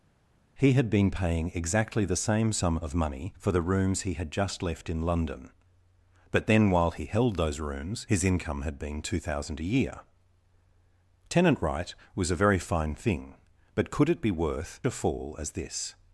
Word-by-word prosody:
He 135 0 +6
had 130 -4 +4
been 100 -3 +4
paying 85 -2 -2
exactly 110 +6 +1
the 90 -1 0
same 110 +4 +2
sum 90 -6 +1
of 85 -1 -8
money 75 -6 -2
for - - 0
the 90 - +3
rooms 95 +2 +1
he 95 -4 -4
had 90 -4 -7
just 100 +3 -2
left 85 -1 -5
in 80 -2 -3
London; 80 -7 -2 0.8
but - - +1
then, 110 -3 +7
while 85 -1 +4
he 85 - -8
held 115 -1 +1
those 80 -3 -1
rooms, 80 - -6
his 100 -4 +3
income 85 -7 0
had 70 -3 -6
been 75 0 -7
two - - -2
thousand - - -5
a 80 +3 -4
year. 130 +2 +1 1.3
Tenant 170 - +5
right - - -2 0.2
was - - 0
a 100 - +1
very 100 -2 +7
fine 80 -3 -2
thing, 65 -1 -3 0.4
but - - 0
could 150 +2 +4
it 175 - +2
be 110 - +1
worth 85 -3 -4
a - - +2
fall - - -3
as - - -5
this? - - -5
90 Hz, 185 wpm, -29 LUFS, 80-105 Hz, 1.3 s, then